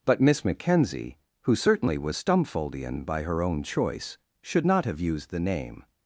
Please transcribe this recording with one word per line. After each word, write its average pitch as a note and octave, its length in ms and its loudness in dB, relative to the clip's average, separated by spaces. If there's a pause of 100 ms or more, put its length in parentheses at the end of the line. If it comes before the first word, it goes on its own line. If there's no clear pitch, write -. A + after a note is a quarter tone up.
But B2+ 160 2
Miss C#3+ 240 4
Mackenzie, D#2+ 720 0 (240)
who A#2 140 4
certainly C#3+ 420 2
was D2+ 200 -4
Stumfoldian C#2+ 880 -2
by D#2+ 180 -4
her E2 200 -2
own E2 200 0
choice, D2 540 -4 (240)
should E3 260 -2
not F#3+ 200 2
have E2 160 -4
used D#2+ 300 -4
the F2 80 -4
name. D2 460 -4 (200)